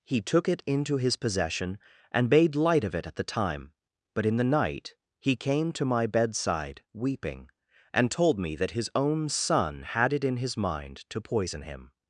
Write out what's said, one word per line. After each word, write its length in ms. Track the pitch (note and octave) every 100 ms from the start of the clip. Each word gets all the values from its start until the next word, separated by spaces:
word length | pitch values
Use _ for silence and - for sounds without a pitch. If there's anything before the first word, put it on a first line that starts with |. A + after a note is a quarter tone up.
He 180 | - B2+
took 280 | - E3 F3
it 140 | F3
into 320 | - C#3 C#3+ C#3
his 180 | B2
possession, 640 | - A#2+ F#2+ E2 - F2+ G2+ - - _
and 180 | - A#2+
made 260 | D3 E3
light 280 | C#3+ E3 E3+
of 120 | G2+
it 120 | E2+ D#2+
at 80 |
the 80 | -
time; 500 | F#2+ - F#2+ D2 C#2 _ _ _ _
but 120 | -
in 120 | G#2+ A2+
the 120 | B2
night 460 | D3+ F#2 D2 - _ _ _
he 160 | C#3 B2
came 380 | C3+ C#3+ E3
to 100 | -
my 220 | C3 A#2+ A#2
bedside, 760 | A2+ A2+ G#2 - E2 C#2+ - _
weeping, 560 | G#2 C3 C3+ D#2+ C2+ C2 _ _ _ _
and 180 | A2 A#2+
told 280 | - E3+ G#2
me 180 | E2+ D#2
that 140 | F#2
his 200 | A2+ G#2+ B2+
own 320 | C#3 D#3 D3+
son 540 | - - D3+ E2 C#2+
had 320 | C2+ A#2 B2
it 100 | C#3+
in 140 | C3 B2
his 180 | B2+ A#2
mind 480 | F#2+ D2+ C#2+ C#2 -
to 100 | A2+
poison 440 | - A#2 F2+ D#2
him. 320 | D2+ C2+ C2 _